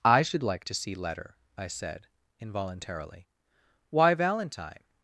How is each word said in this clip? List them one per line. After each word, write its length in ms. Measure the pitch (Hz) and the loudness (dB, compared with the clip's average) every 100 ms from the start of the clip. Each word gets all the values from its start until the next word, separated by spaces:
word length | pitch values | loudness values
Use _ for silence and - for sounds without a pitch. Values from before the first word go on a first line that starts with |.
"I 180 | - 123 | 8 6
should 220 | 160 160 | 6 0
like 200 | 113 90 | 0 -2
to 80 | - | -6
see 220 | 95 - | -8 -6
letter," 400 | 92 87 80 - _ _ - | -6 -6 -6 -10 _ _ -10
I 100 | 92 | -10
said, 400 | - 82 - - _ _ _ | -6 -8 -8 -16 _ _ _
involuntarily. 880 | 110 101 95 92 92 85 76 87 - _ _ _ _ _ _ | -6 -4 -4 -6 -8 -8 -8 -14 -20 _ _ _ _ _ _
"Why, 240 | 156 165 | 4 6
Valentine?" 680 | 170 180 220 180 - 76 - _ _ | 6 2 0 -4 -8 -12 -14 _ _